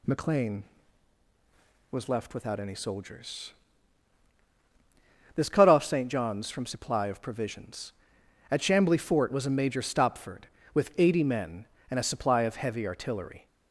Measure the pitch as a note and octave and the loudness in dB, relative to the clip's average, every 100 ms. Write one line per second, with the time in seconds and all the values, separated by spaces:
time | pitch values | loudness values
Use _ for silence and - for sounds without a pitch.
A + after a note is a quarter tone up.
0 | - - E3+ D3+ A2+ G2+ - _ _ _ | -2 -2 0 0 0 -4 -10 _ _ _
1 | _ _ _ _ _ _ _ _ _ C3 | _ _ _ _ _ _ _ _ _ -8
2 | B2+ B2 - B2 A2 G#2 G2+ F#2+ A2 G2 | -2 -4 -4 -10 -6 -6 -6 -8 -8 -8
3 | F#2+ B2+ A#2+ - - _ _ _ _ _ | -10 -16 -16 -14 -16 _ _ _ _ _
4 | _ _ _ _ _ _ _ _ _ _ | _ _ _ _ _ _ _ _ _ _
5 | _ _ - - D3 - F#3+ D3+ - C#3+ | _ _ -8 -4 0 8 10 8 6 -4
6 | B2+ C#3 A#2 G2+ A2 - A#2+ - - A2+ | -2 -2 -2 -4 -6 -8 -8 -10 -4 -2
7 | G2+ F#2+ - A2 G#2 - G#2+ - - _ | -2 -6 -10 -6 -6 -8 -16 -16 -18 _
8 | _ _ _ _ - C#3+ - F#3+ F#3 E3 | _ _ _ _ -4 -2 2 4 6 2
9 | - D#3+ B2 C3+ C3+ C3+ C3+ B2+ - - | 2 2 2 0 0 0 0 -2 -4 2
10 | B2 - - - - _ - - C3 - | 2 0 -14 -16 -20 _ -2 -2 -2 4
11 | F3 F3 C#3+ A#2 E2+ E2+ A2 _ _ B2+ | 4 4 2 0 -4 -10 -16 _ _ -4
12 | A#2+ C3 C#3 A#2+ A2+ - C3+ A#2 G2+ F2+ | -4 -2 2 2 2 -2 -6 -4 -6 -6
13 | - G#2+ E2+ - _ _ _ | -6 -8 -8 -16 _ _ _